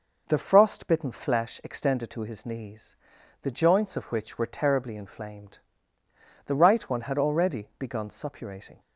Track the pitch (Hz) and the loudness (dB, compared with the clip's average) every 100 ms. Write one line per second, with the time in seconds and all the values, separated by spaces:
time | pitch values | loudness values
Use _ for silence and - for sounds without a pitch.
0 | _ _ _ 151 - 196 214 - - 160 | _ _ _ -2 6 8 8 2 0 0
1 | 135 - - 117 113 - - - 143 127 | 0 -6 0 0 0 -10 -6 0 0 0
2 | 117 120 110 110 120 117 107 107 - - | -2 -6 -6 -6 -8 -8 -8 -14 -18 -20
3 | _ - - _ 139 123 165 190 214 - | _ -20 -20 _ -6 2 4 4 2 -6
4 | - 117 - - 117 - 147 135 123 107 | -4 -4 -4 -6 -6 0 2 2 -2 -10
5 | 98 - 107 104 101 - _ _ _ _ | -12 -12 -12 -12 -18 -20 _ _ _ _
6 | _ _ - - - 139 175 226 - 120 | _ _ -20 -20 -6 4 6 4 0 -4
7 | 120 143 147 151 185 131 104 _ 131 117 | -2 -2 0 0 0 -2 -10 _ -6 -6
8 | 107 - 147 - 110 98 - - _ | -6 -8 -10 -10 -12 -10 -14 -20 _